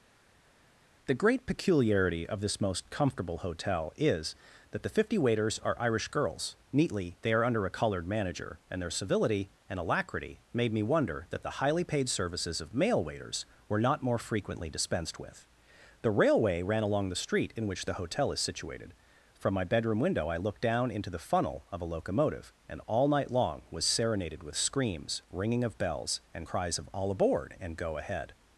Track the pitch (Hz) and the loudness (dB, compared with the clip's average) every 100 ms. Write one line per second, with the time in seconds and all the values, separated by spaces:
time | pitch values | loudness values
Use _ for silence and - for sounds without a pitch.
0 | _ _ _ _ _ _ - _ _ - | _ _ _ _ _ _ -20 _ _ -10
1 | - 131 208 262 - - - 156 113 101 | -2 4 4 2 -2 0 4 6 6 6
2 | 92 82 82 101 101 - 101 90 - - | 6 2 -4 -2 -2 0 0 -2 -6 0
3 | 139 - 90 85 92 82 - 87 78 - | 0 2 -6 -4 -4 -4 -2 -2 -2 0
4 | 151 87 80 - - - - 104 104 - | 0 2 -2 -10 -20 -20 -10 -6 -2 0
5 | 214 220 127 107 107 - 113 92 120 110 | 0 4 4 4 2 0 -2 0 2 0
6 | - 151 107 - - - _ 131 160 101 | 0 0 -2 -2 -10 -12 _ 2 2 0
7 | 87 - 117 113 120 113 92 - 113 92 | -6 -2 2 4 4 2 -2 0 0 0
8 | 85 107 95 82 - 85 _ 92 87 - | -2 -2 -2 -4 -10 -14 _ -6 -4 -6
9 | 98 196 151 101 98 _ _ 95 85 165 | 0 2 2 0 -2 _ _ -4 0 -2
10 | 190 82 71 69 _ 117 120 107 107 160 | -2 -6 -8 -12 _ -2 0 2 2 2
11 | 110 71 85 - - - 139 165 175 151 | 0 -4 -6 -8 -6 -2 0 0 0 -2
12 | 127 - 90 87 90 80 78 117 208 185 | 0 -2 -2 -2 -4 -6 -6 0 2 2
13 | 78 71 58 - - - _ 107 120 156 | -2 -8 -8 -8 -10 -20 _ 2 4 2
14 | 127 117 - 110 - - 80 - - 92 | 0 -2 0 -2 -2 -6 -6 -6 -2 -2
15 | 80 - 67 - - _ _ - - - | -2 -8 -14 -16 -20 _ _ -20 -20 -2
16 | 117 104 233 285 107 85 90 110 104 104 | 2 4 6 6 4 2 2 2 2 2
17 | 98 87 - 208 123 - 107 90 - 90 | 0 -4 -2 0 0 -2 -4 -2 -4 -4
18 | 87 - 127 71 - - 71 62 53 - | -4 -2 0 0 -4 -4 -10 -10 -14 -20
19 | _ _ _ _ 107 95 92 113 113 107 | _ _ _ _ 0 2 4 2 4 2
20 | 165 139 78 82 104 - 117 117 127 104 | 2 2 0 0 -2 0 0 2 0 -2
21 | 98 87 - 180 110 67 - 92 85 82 | -6 -8 0 0 2 -4 -8 -6 -4 -4
22 | 85 101 147 65 - _ - 73 - 110 | -2 0 0 -2 -12 _ -14 -12 0 2
23 | 143 147 131 123 101 67 - 82 - - | 4 2 0 0 0 -2 -8 -4 0 2
24 | 113 107 82 78 78 - - 139 123 80 | 2 0 -2 -6 -8 -4 -2 0 0 -2
25 | 69 - _ 85 107 120 120 - 92 69 | -6 -10 _ -4 0 0 -2 -2 -2 -2
26 | - - _ - 80 101 90 - 76 98 | -4 -6 _ -12 -4 -2 -2 -4 -6 -4
27 | 98 95 220 214 69 - 87 80 85 76 | -2 2 2 2 -4 -10 -10 -6 -4 -4
28 | - 90 65 - _ | -4 -6 -6 -14 _